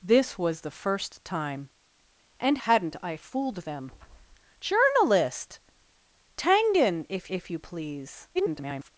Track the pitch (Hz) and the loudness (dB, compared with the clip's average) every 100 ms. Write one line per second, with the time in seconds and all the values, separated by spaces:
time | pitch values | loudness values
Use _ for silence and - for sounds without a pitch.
0 | 180 247 262 - 170 160 151 - 196 196 | 6 4 4 -2 -4 -2 -10 -6 -4 -2
1 | - - - 175 147 139 139 _ _ _ | -6 -12 -8 -6 -4 -8 -12 _ _ _
2 | _ _ _ _ 262 277 226 226 170 - | _ _ _ _ 0 0 4 2 2 -6
3 | 180 156 - 262 269 185 160 147 131 - | -8 -8 -6 -4 -4 -6 -8 -10 -10 -16
4 | - - - - _ _ - 415 539 554 | -20 -20 -20 -20 _ _ -2 4 4 4
5 | 339 196 131 - - - _ _ _ _ | 4 4 2 -4 -16 -20 _ _ _ _
6 | _ _ _ - 311 392 453 381 226 170 | _ _ _ -4 2 4 4 4 4 2
7 | - 190 - 185 - 165 - 175 151 143 | -4 -8 -6 -8 -6 -10 -8 -10 -8 -8
8 | 135 - - 370 392 151 139 139 - | -12 -18 -8 -2 -2 -4 -6 -10 -12